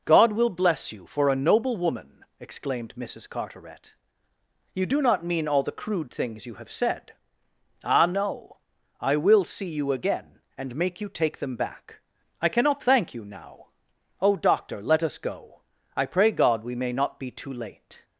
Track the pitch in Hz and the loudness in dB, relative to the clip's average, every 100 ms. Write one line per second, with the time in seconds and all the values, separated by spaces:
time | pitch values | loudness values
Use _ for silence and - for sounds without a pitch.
0 | - 160 226 214 233 175 180 151 - 104 | 6 6 6 4 0 2 0 2 -4 -6
1 | 90 - 143 135 143 214 247 208 175 117 | -8 0 0 2 2 2 2 -2 -2 -4
2 | 71 _ _ _ 120 - 139 123 113 123 | -10 _ _ _ -8 -6 -4 -6 -8 -8
3 | 120 113 - 120 104 95 82 80 - _ | -8 -6 -6 -6 -6 -10 -16 -18 -20 _
4 | _ _ _ _ _ _ _ 185 175 285 | _ _ _ _ _ _ _ -6 0 2
5 | 269 190 170 170 151 147 139 - - 196 | 2 2 0 -2 2 0 0 -6 -4 -4
6 | 135 - 123 107 123 107 113 - 240 - | -4 -4 -6 -4 -10 -10 -6 -2 0 -2
7 | - - _ _ _ _ _ _ 120 139 | -10 -20 _ _ _ _ _ _ 2 4
8 | 175 185 202 107 62 - _ _ _ _ | 4 2 -2 -6 -12 -20 _ _ _ _
9 | 127 151 170 214 180 - 190 151 139 135 | 0 2 6 6 6 -2 -2 -4 -2 0
10 | 190 143 - _ _ - 135 123 185 180 | -2 -4 -6 _ _ -10 -8 -2 -4 -4
11 | 208 - 160 - 135 123 110 - - - | -10 -2 -2 -2 -8 -4 -6 -6 -20 -20
12 | _ _ _ _ 170 233 277 277 - 262 | _ _ _ _ -2 0 0 0 2 2
13 | 175 120 104 98 76 - - _ _ _ | 2 -10 -12 -14 -16 -20 -20 _ _ _
14 | _ _ 208 196 190 165 - 107 110 156 | _ _ 0 2 2 0 -2 -8 0 2
15 | 156 - 120 90 - - _ _ _ - | 2 -2 -6 -8 -14 -20 _ _ _ -4
16 | 135 180 220 160 135 113 113 123 127 123 | -2 2 2 4 4 4 -2 -4 -2 -2
17 | 143 _ 131 - 135 123 107 87 _ - | -4 _ -10 -8 -10 -8 -10 -12 _ -18
18 | _ | _